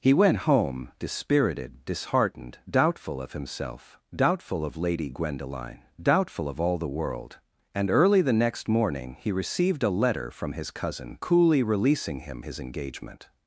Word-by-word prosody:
He 135 +1 +6
went 195 -3 +4
home, 70 - +2
dispirited, 65 - -1
disheartened, 60 -1 -1
doubtful 65 - +1
of 65 - -10
himself, 70 -2 -8 0.2
doubtful 75 - +1
of 75 - -7
Lady 85 -2 -2
Gwendoline, 65 -4 -7 0.2
doubtful 75 - +2
of 70 - -9
all 90 +1 +1
the 75 -4 -4
world; 75 -6 -5 0.4
and 100 -1 0
early 190 - +6
the 130 - +2
next 120 +1 +1
morning 75 - 0
he 105 - -2
received 150 - 0
a 95 - +2
letter 105 - 0
from 75 - -6
his 80 +1 -7
cousin - - -7
coolly 170 -6 +5
releasing 110 - +1
him 65 -4 -11
his - - -9
engagement. 65 +1 -9
85 Hz, 150 wpm, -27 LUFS, -, 0.4 s, He